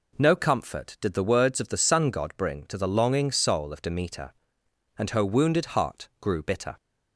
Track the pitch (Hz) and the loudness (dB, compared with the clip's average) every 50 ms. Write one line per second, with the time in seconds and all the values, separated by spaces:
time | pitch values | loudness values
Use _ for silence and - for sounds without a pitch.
0 | _ _ _ - 135 151 180 175 - 156 135 113 - - - 73 - - - _ | _ _ _ 2 4 4 4 4 2 0 0 0 -2 -8 -10 -10 -10 -10 -12 _
1 | - 104 87 101 92 101 120 120 127 135 127 - - - - 92 - - 165 165 | -4 -2 0 0 2 4 4 4 4 2 2 0 -2 -2 -2 0 2 2 2 2
2 | 160 135 - - 73 76 - - 95 82 69 73 - - - 95 98 92 98 110 | 2 0 0 -2 -6 -6 -4 -4 -4 -4 -4 -6 -10 -10 -6 -4 -2 0 2 2
3 | 113 123 131 143 139 139 - - - 127 98 80 73 73 76 - - 82 85 90 | 2 2 2 0 0 0 0 0 2 2 0 0 -2 -6 -10 -8 -6 -4 -4 -4
4 | 90 82 - - 69 65 _ _ _ _ _ _ _ _ _ _ _ _ _ - | -4 -6 -6 -10 -12 -12 _ _ _ _ _ _ _ _ _ _ _ _ _ -6
5 | 110 98 - 110 104 98 101 131 156 165 165 170 160 - - 120 85 71 - - | -6 -2 0 0 0 2 2 2 2 4 2 0 -2 0 0 0 0 0 -4 -14
6 | - _ _ _ - 101 92 80 76 - 95 - - - - _ _ _ _ _ | -20 _ _ _ -4 -2 -2 -2 -2 -4 -6 -4 -6 -12 -12 _ _ _ _ _
7 | _ _ _ | _ _ _